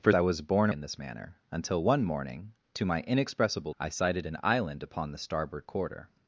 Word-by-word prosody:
For 105 - +8
I 90 - +7
was 85 -4 +2
borne 100 +7 +4
in 75 - -2
this 70 - -6
manner, - - -11 0.2
until 85 +1 -1
one 135 - +5
morning, 70 - -4 0.2
to 105 - -1
my 85 -2 +1
inexpressible 135 +2 +1
I - - -3
sighted 90 -2 0
an 80 0 -6
island 70 0 +2
upon 75 -2 -6
the 70 - -11
starboard - - -4
quarter. - - -5
85 Hz, 200 wpm, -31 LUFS, 75-100 Hz, 0.2 s, For